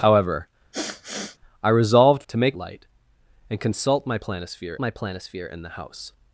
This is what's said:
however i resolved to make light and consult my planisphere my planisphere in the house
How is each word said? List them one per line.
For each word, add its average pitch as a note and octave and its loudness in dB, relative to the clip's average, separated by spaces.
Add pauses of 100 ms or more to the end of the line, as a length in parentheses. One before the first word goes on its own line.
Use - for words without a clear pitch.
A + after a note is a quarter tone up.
however G2 2 (1160)
i G#2+ 2
resolved A#2+ 6
to - -8
make B2+ 0
light F2+ -14 (640)
and A2 -6
consult C3+ -2
my A#2 -4
planisphere F2 -10
my A#2+ -4
planisphere F#2 -10
in E2+ -14
the E2+ -16
house - -16 (220)